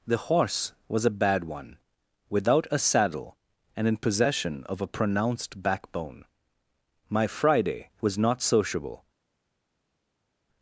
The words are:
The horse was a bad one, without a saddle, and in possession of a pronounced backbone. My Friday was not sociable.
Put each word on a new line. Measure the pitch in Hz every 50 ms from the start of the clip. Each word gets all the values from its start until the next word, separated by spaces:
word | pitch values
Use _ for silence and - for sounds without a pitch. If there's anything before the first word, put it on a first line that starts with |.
| _
The | 113 117
horse | 110 - - 160 170 135 107 - - - - _ _ _
was | _ 107 113 110
a | 117 104
bad | 98 104 98 98 95 85
one, | 80 76 73 67 60 73 _ _ _ _ _ _ _ _ _ _
without | _ 104 101 98 113 131 156 - -
a | 151 135
saddle, | - - - 120 107 92 76 71 58 - - _ _ _ _ _ _ _ _
and | 110 110
in | 113 110
possession | 107 - 120 101 101 120 139 139 - - 85 73 69 -
of | - 95 92
a | 98
pronounced | 87 - - 113 104 98 101 110 120 123 117 - - - 98
backbone. | 90 98 95 - - _ - 87 80 73 64 - - _ _ _ _ _ _ _ _ _ _ _ _ _ _ _ _
My | _ 107 110 110
Friday | 101 - - - 151 151 123 101 87 65 62 - _ _ _
was | - 107 92
not | 104 110 117 123 -
sociable. | - - 123 110 98 - - 85 71 65 58 - _ _ _ _ _ _ _ _ _ _ _ _ _ _ _ _ _ _ _ _ _ _ _ _ _ _ _ _ _ _ _ _